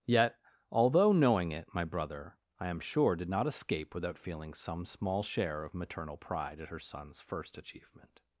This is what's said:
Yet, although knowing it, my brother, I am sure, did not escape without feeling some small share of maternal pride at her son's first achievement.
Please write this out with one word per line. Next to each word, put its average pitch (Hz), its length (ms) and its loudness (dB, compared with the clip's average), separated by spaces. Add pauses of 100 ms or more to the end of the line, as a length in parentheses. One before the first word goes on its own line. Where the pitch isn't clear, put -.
Yet, 120 320 4 (340)
although 139 400 6
knowing 117 400 6
it, 78 220 -6
my 87 100 0
brother, 76 540 -6 (220)
I 90 80 -2
am 87 120 -2
sure, 120 360 2
did 85 140 -4
not 101 180 0
escape 85 460 -4
without 87 240 -6
feeling 78 360 -8
some 85 320 -6
small 98 380 -2
share 80 400 -2
of 78 100 -10
maternal 82 440 -8
pride 76 420 -6
at 80 100 -12
her 82 100 -8
son's 73 400 -12
first - 380 -8
achievement. - 640 -18 (180)